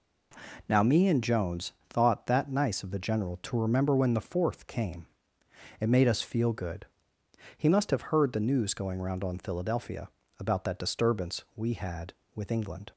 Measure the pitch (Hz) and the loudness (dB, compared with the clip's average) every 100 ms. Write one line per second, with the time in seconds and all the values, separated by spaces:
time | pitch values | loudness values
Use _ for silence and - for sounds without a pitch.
0 | _ _ _ - - - - 107 110 156 | _ _ _ -20 -18 -16 2 4 6 6
1 | 196 147 110 117 92 87 - _ _ - | 6 4 2 0 0 -4 -8 _ _ 2
2 | 120 107 - 127 143 135 139 101 95 98 | 4 2 0 0 0 -2 -2 -2 -6 -6
3 | - 110 92 87 - 120 113 123 143 135 | -2 -2 -2 -6 -4 -2 2 2 2 2
4 | 131 113 - 180 156 - - - 101 85 | 2 0 -2 -2 0 -2 -8 -4 -4 -6
5 | 80 _ _ _ _ - - - 110 127 | -14 _ _ _ _ -20 -20 -6 2 4
6 | 127 110 - 117 117 110 87 92 - _ | 4 2 -2 0 0 -2 -6 -8 -12 _
7 | _ _ _ _ - - 151 196 - 131 | _ _ _ _ -20 0 2 2 2 -2
8 | - 156 143 113 110 139 101 - 95 92 | 2 2 2 2 0 0 0 -2 -4 -2
9 | 92 92 95 90 - 87 90 117 - 87 | -2 -2 -4 -4 -4 -4 -2 -4 -4 -10
10 | - _ _ _ 101 95 - 90 90 - | -10 _ _ _ -2 0 -2 -4 -6 0
11 | 117 107 87 - - - 113 113 95 82 | 0 0 -4 -8 -12 -6 -4 -4 -6 -6
12 | 87 _ _ - 98 113 101 80 104 | -10 _ _ -10 -4 -2 -4 -8 -12